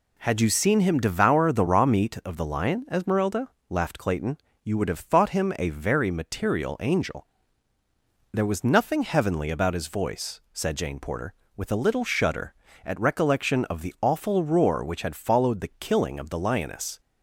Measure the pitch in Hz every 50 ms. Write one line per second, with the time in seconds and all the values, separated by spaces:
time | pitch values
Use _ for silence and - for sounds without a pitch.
0 | _ _ _ _ - 123 113 107 113 107 - - - 196 214 214 185 196 170 135
1 | 104 104 87 90 101 113 143 156 160 165 139 113 95 87 90 98 123 139 113 98
2 | 101 113 - - _ 92 87 80 82 76 73 143 170 120 175 240 277 320 - 180
3 | 180 196 190 190 190 196 196 220 262 - _ _ _ _ 90 87 85 - - -
4 | - - 90 - 73 117 151 _ _ _ _ _ _ 107 107 107 104 87 85 -
5 | - _ - 170 208 196 - 190 190 196 - - 90 85 73 76 76 101 131 156
6 | 127 95 87 82 80 _ - - 220 220 151 82 71 65 73 - - 123 175 185
7 | 127 - - - _ _ _ _ _ _ _ _ _ _ _ _ _ _ _ _
8 | _ _ _ _ _ _ - 107 107 104 104 - - 117 156 220 - - 311 311
9 | 247 - - 160 110 101 87 78 73 76 80 76 95 92 87 87 78 - - 101
10 | 92 65 - - - - - - _ _ _ - - 80 76 71 85 71 69 69
11 | - - 69 60 62 - _ _ _ _ _ - 95 - 104 104 127 208 226 254
12 | 240 - - - 110 82 - - - - _ _ _ _ - - - - 92 90
13 | 104 139 - - 170 147 139 135 - - 139 127 117 - 87 80 82 90 - _
14 | - 123 156 - - 214 202 190 165 147 160 175 160 98 80 60 62 73 90 -
15 | - - - - - - 113 123 127 123 117 95 - - _ _ - - 214 220
16 | - 65 65 139 69 78 87 82 90 107 127 110 78 60 - - - - - _
17 | _ _ _ _